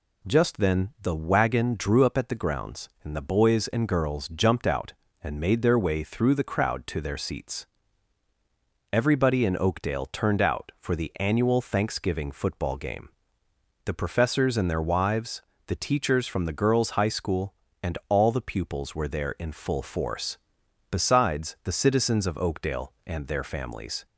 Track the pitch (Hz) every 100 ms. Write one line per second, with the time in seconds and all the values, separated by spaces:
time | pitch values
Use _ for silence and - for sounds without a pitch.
0 | _ _ 101 147 - - 95 92 92 -
1 | 98 80 80 98 113 120 120 113 98 117
2 | 127 135 120 117 85 69 50 - - _
3 | 78 76 67 95 113 113 - 117 113 87
4 | 78 73 - 82 110 120 95 65 - _
5 | _ _ 73 73 82 117 120 120 90 78
6 | 78 - 117 139 - - 65 64 - 85
7 | 73 71 - 69 - - - _ _ _
8 | _ _ _ _ _ _ _ _ _ 107
9 | 127 143 131 127 107 92 95 - 78 69
10 | 67 - 107 104 92 62 - _ - 82
11 | 82 - 98 113 123 123 - 101 107 -
12 | 95 76 73 - 95 - 71 69 69 50
13 | - _ _ _ _ _ _ _ - 87
14 | 87 - 123 - 131 113 90 80 80 87
15 | 98 110 117 - _ _ - 90 - 143
16 | - 127 120 95 82 76 107 117 110 -
17 | 107 - - 92 98 _ _ _ 92 82
18 | _ 101 113 120 - 95 82 71 69 78
19 | 76 76 71 - 82 - - 73 - 90
20 | 64 55 - - _ _ _ _ _ 95
21 | - 127 110 76 80 - - - 139 131
22 | 127 110 92 76 87 78 78 65 67 _
23 | - 80 67 73 65 78 62 55 55 -
24 | -